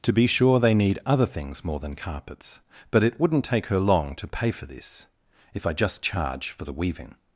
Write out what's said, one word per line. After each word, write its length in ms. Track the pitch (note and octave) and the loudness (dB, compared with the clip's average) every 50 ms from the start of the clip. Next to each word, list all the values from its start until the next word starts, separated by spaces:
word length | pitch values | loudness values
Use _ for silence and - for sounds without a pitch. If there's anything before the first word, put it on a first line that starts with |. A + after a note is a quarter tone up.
| - | 2
To 100 | - A2 | 2 4
be 120 | A2 A#2+ | 4 4
sure 340 | A#2+ - - B2+ C3 B2+ B2 | 4 4 4 4 6 6 6
they 140 | A#2+ A2+ A2 | 6 4 6
need 240 | G#2+ G2+ G2 G2 - - | 6 4 4 2 0 0
other 220 | C3 C#3 C3 B2 | 0 2 2 2
things 360 | - - - C#2+ C#2 C#2 - - | 0 0 -8 -8 -8 -10 -8 -6
more 160 | E2+ D2+ C#2+ | -6 -6 -4
than 140 | D2 D2 C#2+ | -6 -8 -10
carpets, 640 | - - F2 D#2 C#2+ - - D#2 _ - - - - _ _ _ - - _ | -8 -8 -8 -8 -8 -10 -12 -16 _ -14 -16 -16 -18 _ _ _ -20 -10 _
but 140 | - A2 G#2 | 2 4 4
it 160 | A#2+ - - | 4 2 2
wouldn't 260 | D#3+ E3+ D#3+ D3 - | 0 2 2 0 0
take 220 | - B2+ A2 - | 0 -2 -2 0
her 120 | - G#2 F#2+ | 0 0 2
long 360 | F#2+ G2+ F#2+ E2+ D2+ C#2+ C#2+ | 4 4 4 4 2 -2 -8
to 120 | - - | -10 -10
pay 220 | - - - A#2 A#2 | -10 -6 -2 -2 -2
for 160 | - - - | -2 -4 -10
this, 400 | C#2 C2+ B1 - - - - - _ _ _ _ _ _ _ _ _ _ | -14 -14 -12 -10 -10 -10 -10 -12 _ _ _ _ _ _ _ _ _ _
if 140 | G2 - | -4 -4
I 60 | - D#2+ | -4 -2
just 280 | D#2 A2 F#2+ - - | 0 -2 -2 -2 -4
charge 480 | - - - F#2 D#2 C#2 C2 C2 - - | -4 -4 -2 -2 -2 -2 -4 -6 -8 -10
for 160 | - - D2+ | -10 -10 -10
the 80 | C#2+ C#2 | -10 -4
weaving. 420 | D2 F2+ F2+ D#2+ D2+ C2 A1 - _ _ _ _ | -2 -2 -2 -2 -6 -12 -16 -18 _ _ _ _